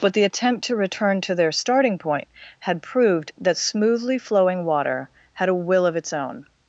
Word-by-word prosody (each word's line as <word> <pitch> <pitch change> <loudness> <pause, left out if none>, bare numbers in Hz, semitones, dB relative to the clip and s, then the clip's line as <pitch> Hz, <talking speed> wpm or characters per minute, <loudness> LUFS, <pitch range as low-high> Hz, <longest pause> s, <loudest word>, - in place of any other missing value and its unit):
But 200 -2 +3
the 210 - +4
attempt 240 +4 +1
to 240 - -1
return 195 0 0
to 185 0 -2
their 165 -3 +2
starting 250 - +2
point 150 -4 -3 0.3
had 175 -4 -3
proved 195 - +1
that 175 -3 +1
smoothly 235 +4 +1
flowing 185 -6 +1
water 140 -4 -1 0.2
had 185 0 0
a - - +3
will 180 +1 +2
of 170 -1 0
its 160 0 -6
own. 140 -3 -6
185 Hz, 190 wpm, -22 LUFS, 170-215 Hz, 0.3 s, the